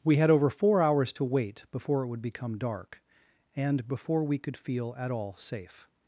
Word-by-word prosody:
We 155 -1 +6
had 160 +2 +6
over 145 -2 +7
four 205 +3 +4
hours 145 -5 +3
to 135 - -3
wait 125 -5 -2
before 135 +1 -1
it - - -5
would 120 -1 -7
become 120 -1 -6
dark 110 -5 -7 0.6
and 140 -3 0
before 160 +4 -1
we 145 -2 0
could 145 -1 -8
feel 125 -2 -5
at 125 0 -5
all 105 -5 -5
safe. 100 -4 -11
130 Hz, 200 wpm, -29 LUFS, 120-145 Hz, 0.6 s, over